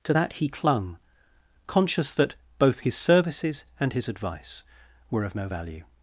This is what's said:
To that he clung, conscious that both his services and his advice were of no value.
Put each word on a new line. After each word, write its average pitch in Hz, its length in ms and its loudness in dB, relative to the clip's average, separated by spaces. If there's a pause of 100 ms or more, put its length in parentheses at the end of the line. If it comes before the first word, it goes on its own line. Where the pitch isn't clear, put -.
To 156 80 0
that 156 220 2
he 147 160 -2
clung, 101 480 -2 (680)
conscious 180 460 0
that - 220 2 (220)
both 135 240 4
his - 180 -2
services 170 680 2 (160)
and 139 120 0
his 123 160 -2
advice - 540 -8 (480)
were 107 140 0
of 95 100 -6
no 98 140 -4
value. 85 380 -8 (180)